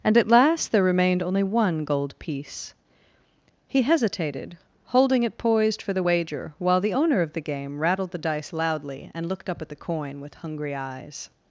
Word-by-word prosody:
And 215 +2 +5
at 235 - +5
last 265 +8 +5
there 210 -4 +5
remained 180 0 +3
only 190 +2 0
one 195 -7 +1
gold 140 -1 -2
piece. 145 -3 -8 0.9
He 270 -2 +2
hesitated, 200 - -1 0.3
holding 260 -1 +4
it 235 - -2
poised 220 -2 +2
for 195 - -3
the 190 -1 -1
wager, 170 -4 -1
while 180 0 +3
the 210 +2 0
owner 285 - +3
of 160 -2 -2
the 165 - -4
game 145 -1 -6
rattled 180 +3 0
the 175 - -6
dice 155 -1 -4
loudly 155 -4 -4
and 165 0 -5
looked 190 +1 -6
up 175 - -4
at 160 - -9
the 150 - -11
coin 145 -3 -6
with 145 +1 -13
hungry 150 -3 -7
eyes. 135 - -9
175 Hz, 190 wpm, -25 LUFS, 150-210 Hz, 0.9 s, And